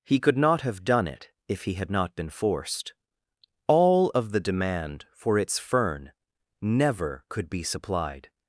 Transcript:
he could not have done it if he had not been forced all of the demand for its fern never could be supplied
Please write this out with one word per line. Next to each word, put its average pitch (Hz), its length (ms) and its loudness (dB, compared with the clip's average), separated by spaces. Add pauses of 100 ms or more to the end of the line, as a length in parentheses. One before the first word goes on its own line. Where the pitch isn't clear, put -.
he 135 160 2
could 131 180 4
not 151 240 2
have 104 220 -6
done 117 240 2
it - 220 -12 (180)
if 98 160 -6
he 95 120 -2
had 95 160 -6
not 92 240 0
been 82 140 -6
forced - 640 -4 (760)
all 180 420 6
of 113 220 -2
the 104 80 2
demand 90 760 -2
for 107 240 0
its - 200 -2
fern 78 540 -2 (500)
never 104 680 -2
could 87 220 -6
be 87 140 -6
supplied 78 680 -6 (180)